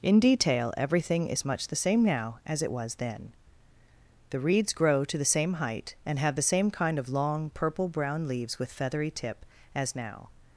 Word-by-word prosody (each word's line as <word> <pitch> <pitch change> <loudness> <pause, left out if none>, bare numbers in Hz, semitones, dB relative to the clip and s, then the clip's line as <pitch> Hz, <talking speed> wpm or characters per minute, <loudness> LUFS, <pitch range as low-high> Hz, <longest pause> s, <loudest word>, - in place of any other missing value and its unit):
In 200 +3 +7
detail 135 - +4
everything 170 +3 +1
is 130 - -1
much 135 -2 -2
the - - -7
same 200 +9 +4
now 120 - 0
as 155 0 -2
it 160 - -2
was 115 -2 -5
then. 120 -3 -8 1.0
The 135 - -3
reeds 190 +9 +3
grow 150 -4 +4
to 160 - -3
the 145 - -2
same 155 +7 +4
height, 135 -11 -5
and 150 -2 -2
have 150 -1 +1
the 150 - -2
same 185 +8 +4
kind 165 -6 -1
of 130 -2 -4
long 150 +3 -1
purple 160 +5 -2
brown 155 -1 -3
leaves 120 -2 -4
with 125 -1 -5
feathery 150 +3 -3
tip 115 -8 -8 0.3
as 135 -2 -2
now. 115 -5 -9
150 Hz, 195 wpm, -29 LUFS, 130-165 Hz, 1.0 s, In